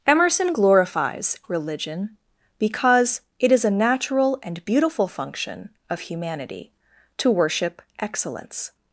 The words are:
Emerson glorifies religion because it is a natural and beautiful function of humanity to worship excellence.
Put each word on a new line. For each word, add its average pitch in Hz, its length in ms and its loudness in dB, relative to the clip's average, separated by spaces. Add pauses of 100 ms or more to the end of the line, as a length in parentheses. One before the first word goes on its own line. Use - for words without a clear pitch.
Emerson 339 460 2
glorifies 196 840 2 (120)
religion 160 680 -6 (400)
because 247 640 2 (180)
it 247 120 4
is 247 140 4
a 208 60 4
natural 262 720 0
and 170 220 -10
beautiful 262 420 0
function 139 640 -10 (180)
of 175 120 -6
humanity 160 720 -8 (440)
to 254 140 2
worship 175 500 0 (180)
excellence. - 720 -8 (220)